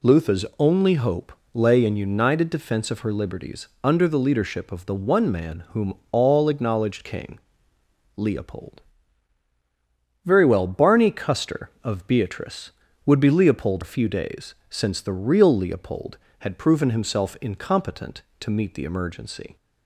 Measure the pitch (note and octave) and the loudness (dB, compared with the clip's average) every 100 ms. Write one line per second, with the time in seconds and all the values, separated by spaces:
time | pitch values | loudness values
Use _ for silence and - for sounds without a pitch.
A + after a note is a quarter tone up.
0 | A#2+ D3+ - F#2+ G2+ - D3 F#3 F#3+ E3 | 6 4 4 -2 -4 0 2 4 2 2
1 | A#2 F2 - - _ A#2+ A#2 B2 A2+ G#2 | 0 -4 -8 -20 _ 0 4 4 2 0
2 | G2 G2+ A#2+ D#3+ E3 D#3 - A2 A2 A2 | -2 0 0 0 -2 -4 -4 -4 -4 -6
3 | A2 G#2 G2+ F#2+ B1+ - - _ C3+ E3 | -4 -4 -6 -6 -12 -14 -18 _ 0 2
4 | F3 D3+ C3 B2+ G2 G#2+ F#2+ F2+ - G2 | 2 2 0 0 -2 -6 -8 -12 -6 -6
5 | G2+ F#3+ G#3+ F2 E2 E2 - A2 G2+ - | 0 0 0 -2 -6 -10 -8 -6 -4 -6
6 | _ A#2 B2+ D3 D3+ D3 A#2 A2+ G#2+ - | _ 2 4 4 0 -2 -2 -2 -2 -6
7 | - - - - _ _ _ _ _ _ | -12 -12 -12 -20 _ _ _ _ _ _
8 | _ - G#2+ F#2+ - - - - _ _ | _ -6 -4 -4 -8 -16 -16 -20 _ _
9 | _ _ _ _ _ _ _ _ _ _ | _ _ _ _ _ _ _ _ _ _
10 | _ _ F3 G3 D#3 G#2 F#2 F#2 D#3+ A3+ | _ _ 2 6 6 4 2 4 4 6
11 | A3 - - C3+ - - - _ A#2 G2 | 4 0 -2 -2 -4 -10 -14 _ -6 -6
12 | - B2 F#2 - - - - _ _ _ | 0 0 2 -4 -12 -14 -20 _ _ _
13 | - C#3+ C#3+ D#3+ F3+ A2+ G#2 F#2 - - | 2 4 4 6 4 4 -2 -4 -6 -4
14 | A2+ G2 - - - - _ - G2+ F#2 | -2 -2 -6 -10 -16 -20 _ -4 -4 -4
15 | - F#2 G#2+ F#3+ F#3+ A2 F2+ E2 - - | -6 -6 0 6 6 4 -2 -6 -10 -10
16 | - - _ _ - F2+ D#3+ D#3 C#3 A2+ | -10 -16 _ _ -10 -2 2 2 2 0
17 | G#2 G#2+ G2 - A#2 G2 - - - - | -2 -4 -4 -6 -10 -10 -2 -2 -2 -12
18 | - - _ _ - G#2+ G2+ - C#2 F#2 | -14 -16 _ _ -4 -4 -4 -6 -6 -6
19 | F2 - A2+ - - - _ _ | -6 -8 -14 -14 -16 -20 _ _